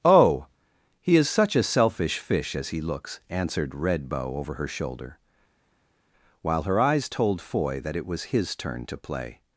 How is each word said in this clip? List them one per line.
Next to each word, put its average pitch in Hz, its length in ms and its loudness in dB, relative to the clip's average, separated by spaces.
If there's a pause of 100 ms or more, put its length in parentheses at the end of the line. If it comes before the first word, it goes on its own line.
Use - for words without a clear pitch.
"Oh! 113 440 6 (540)
he 175 140 4
is 151 140 4
such 214 260 2
a 120 80 4
selfish 101 560 2
fish - 360 -2
as 69 140 -4
he 82 120 -4
looks," 78 380 -8 (100)
answered 85 460 -2
Red 76 340 -2
Bow 65 260 -4
over 71 200 -6
her 73 120 -6
shoulder, 64 520 -8 (1200)
while 80 220 0
her 95 160 0
eyes 143 300 2
told 101 340 0
Foy 69 380 -2
that 76 160 -6
it 82 100 -4
was 85 180 -4
his 104 320 -2
turn 60 320 -8
to - 100 -10
play. 62 420 -10 (160)